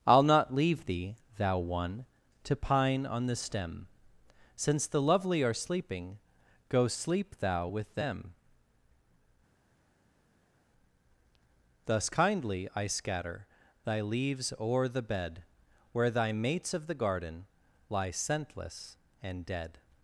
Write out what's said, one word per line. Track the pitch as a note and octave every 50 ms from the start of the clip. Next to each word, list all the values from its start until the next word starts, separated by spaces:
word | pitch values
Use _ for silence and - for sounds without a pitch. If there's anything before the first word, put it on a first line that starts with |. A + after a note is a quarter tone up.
| _
I'll | A2+ A#2+ C3+ C#3+
not | D3+ D3+ D#3 - - B2+
leave | C3+ D#3 E3+ E3 - -
thee, | - F2+ F2 F2+ G2 A2 - _ _ -
thou | - G#2 F#2+ F#2+ F#2
one! | F2 F2 F2 F2 F2 F2 F#2+ A#2 B2+ _ _ _ _ _ _ _ _
To | - C#3+
pine | - - - C#3 C3+ C3+ C3+ C3+ C3 C3+
on | C3 A2+ A#2+ B2
the | B2 A#2+
stem; | - - - - G#2 F2+ E2+ E2+ F2 F2 - - - - - - - - - - - - - _
Since | - - D#3 D3 D3 -
the | - - D3+
lovely | C#3 D3 F3 G3 F#3 F#3 F3+ D#3+ C3+
are | A#2+ A2
sleeping, | - - - F3+ F#3 F3+ - F#2+ F2+ F2 F#2 F#2+ - _ _ _ _ _ _ _ _ _ _
Go | - B2+ B2
sleep | A2+ - - - D#3+ F3 G3+ F#3+ _ - _
thou | - F#2+ F2+ F2 F2
with | F2+ G2 G#2+ G#2+ - -
them. | - D3 C#3 G2 F2+ F2+ F#2 - _ _ _ _ _ _ _ _ _ _ _ _ _ _ _ _ _ _ _ _ _ _ _ _ _ _ _ _ _ _ _ _ _ _ _ _ _ _ _ _ _ _ _ _ _ _ _ _ _ _ _ _ _ _ _ _ _ _ _ _ - _ _ _ _ _ _ _ _ _
Thus | - A2+ G#2+ -
kindly | - - - E3+ G3 G#3+ F#3 C3 G#2+ G2 F2+ F#2+ - -
I | G#2 G#2
scatter | G2 - - - G#2 F#2+ F2 E2+ F2 F2 G2+ G#2 _ - _ - - _ _ _
Thy | A2+ G#2+ A2
leaves | G#2+ G#2 A2+ B2 C3+ C#3 C#3 C3 B2+ - - -
o'er | A2 A2+ B2 B2+ C3
the | B2+ A#2 C3
bed, | A#2 - A2 F#2+ F2 E2 E2 F2 - _ _ _ _ _ - - _ _
Where | - A#2+ A#2 A#2+
thy | A2 A#2+ A2+ A2
mates | G#2+ G#2+ A2+ B2+ D#3+ F3+ - - -
of | E3+ D3+
the | D#3+ E3+
garden | C3+ A#2 G2+ F#2+ F2+ E2+ D#2+ D#2+ E2+ F#2 _ _ _ _ _ _ _ - _
Lie | G#2+ G2 F#2+ F#2
scentless | F2+ - - - D3+ D3+ D3 - - - E2+ E2 - - - - - _ _ _ _ _
and | - F#2+ F2+ F2+ F2
dead. | - F#2+ E2+ E2 E2 - - _ _ _ _